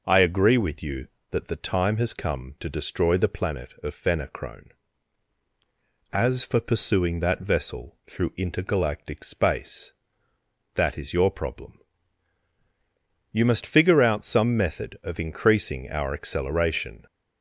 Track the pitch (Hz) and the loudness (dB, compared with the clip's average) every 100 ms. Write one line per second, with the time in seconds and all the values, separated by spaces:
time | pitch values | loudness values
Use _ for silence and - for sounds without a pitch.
0 | - 95 90 92 101 127 92 73 76 67 | 4 4 4 4 4 4 0 -4 -6 -6
1 | 64 _ _ 80 - 82 - 92 95 110 | -10 _ _ -6 -6 -8 -2 0 0 0
2 | 117 - 85 67 64 - 80 76 - - | -4 -4 -4 -4 -8 -10 -8 -6 -8 0
3 | 85 90 104 - 87 67 64 - 76 - | 2 4 2 0 -4 -4 -12 -10 -10 -4
4 | 92 82 67 - 64 53 - _ _ _ | -2 -2 -4 -10 -12 -12 -20 _ _ _
5 | _ _ _ _ _ _ _ _ _ _ | _ _ _ _ _ _ _ _ _ _
6 | _ 101 120 127 - 120 - - - 98 | _ 0 0 0 0 -2 0 -2 2 2
7 | 87 85 87 87 95 85 - - 60 _ | 2 0 0 -2 0 -2 0 -10 -14 _
8 | _ - 90 - 92 - 90 98 80 71 | _ -4 -4 -2 -4 -4 -2 0 0 -4
9 | - 73 - - 98 65 - - - _ | -10 -10 -12 0 0 0 -6 -12 -12 _
10 | _ _ _ _ _ _ _ - 80 76 | _ _ _ _ _ _ _ -2 -2 -2
11 | 71 87 95 - 73 - - _ _ _ | -4 2 2 0 -8 -8 -18 _ _ _
12 | _ _ _ _ _ _ _ _ _ _ | _ _ _ _ _ _ _ _ _ _
13 | _ _ _ 110 120 113 - 156 165 160 | _ _ _ 2 2 2 4 4 6 6
14 | 120 107 - 117 117 117 90 - - - | 6 2 2 2 2 2 0 -2 -12 -10
15 | - 87 80 - 113 110 - 65 65 76 | -8 -6 -6 2 2 4 0 -6 -6 -4
16 | 69 71 - 76 67 82 85 80 - 55 | -4 -4 -4 -4 -2 0 0 -2 -8 -14
17 | _ _ _ _ | _ _ _ _